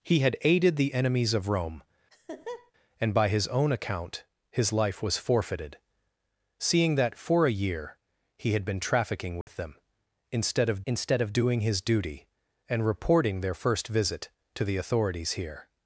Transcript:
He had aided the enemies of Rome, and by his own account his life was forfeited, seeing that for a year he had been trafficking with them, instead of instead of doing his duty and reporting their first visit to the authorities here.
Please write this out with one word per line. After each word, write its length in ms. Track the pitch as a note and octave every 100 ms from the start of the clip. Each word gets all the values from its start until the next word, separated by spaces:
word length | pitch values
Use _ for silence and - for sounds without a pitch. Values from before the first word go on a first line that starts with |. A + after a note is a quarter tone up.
He 160 | - E3
had 180 | C3+ A#2+
aided 340 | D3+ F3 F3+
the 180 | D3 C#3
enemies 400 | C3 B2+ B2+ A2+
of 140 | G#2+ F#2+
Rome, 360 | G2+ E2 D#2+ _ _ _ _ - D4+ A4+ A#4+ _ _ _ _
and 140 | A2+
by 140 | G#2 G#2
his 180 | G#2+ F#2+
own 240 | B2+ D3
account 520 | B2+ - F#2 E2+ - _ _ _
his 220 | - A2
life 300 | A2 G#2+ -
was 160 | G#2 -
forfeited, 600 | - A#2+ - F2 D2+ - _ _ _ _ _ _ _ _
seeing 360 | - E3+ E3
that 220 | C#3+ A#2+ -
for 300 | - E3+ D3+
a 60 |
year 460 | G2+ G2 E2 D2 - _ _ _ _
he 160 | A#2+
had 120 | G#2
been 160 | G2 F#2+
trafficking 580 | - B2 A2+ G2 F#2 F2
with 180 | - -
them, 200 | D#2+ - _ _ _ _ _
instead 360 | A#2+ A2 - A2+
of 140 | G2 G2
instead 340 | A#2+ - B2+
of 140 | A2
doing 280 | G#2 A#2+ A#2+
his 200 | G#2+ F#2+
duty 460 | - A2+ E2+ D2 _ _ _ _ _
and 160 | A#2
reporting 560 | A2 G2+ - E3 A#2 F#2+
their 140 | F#2
first 340 | F#2 - A2 -
visit 400 | A2 F#2+ F2 - _ _
to 100 | -
the 120 | G2+ F#2+
authorities 560 | - A#2+ G#2 F2 E2
here. 360 | - E2 D2+ - _